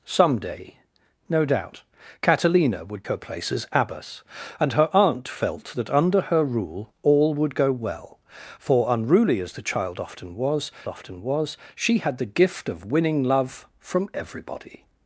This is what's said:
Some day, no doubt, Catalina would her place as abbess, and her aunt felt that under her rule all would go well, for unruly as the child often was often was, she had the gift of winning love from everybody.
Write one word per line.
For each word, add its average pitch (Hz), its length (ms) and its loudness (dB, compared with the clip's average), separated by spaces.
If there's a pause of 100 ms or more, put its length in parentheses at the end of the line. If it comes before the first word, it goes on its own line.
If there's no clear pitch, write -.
Some 151 340 4
day, - 380 -10 (520)
no 160 160 4
doubt, 117 380 -2 (380)
Catalina 165 640 4
would 101 200 -10
her 104 120 -2
place - 340 -8
as - 200 -4
abbess, 107 520 -2 (360)
and 139 140 0
her 151 180 4
aunt 170 360 2
felt - 480 -6
that 120 140 -4
under 175 320 4
her 160 220 2
rule 107 480 -4 (100)
all 147 320 4
would 147 220 0
go 139 160 2
well, 101 480 -6 (380)
for 123 340 2
unruly 123 480 4
as 90 140 -6
the 113 80 -10
child 92 380 -4
often 87 360 -12
was 143 360 -2 (160)
often 92 340 -12
was, 143 340 -4 (160)
she 233 240 0
had 143 200 -2
the 123 80 -4
gift 175 420 2
of 90 180 -8
winning 156 380 2
love 131 420 0 (140)
from 185 340 -2
everybody. - 720 -12 (200)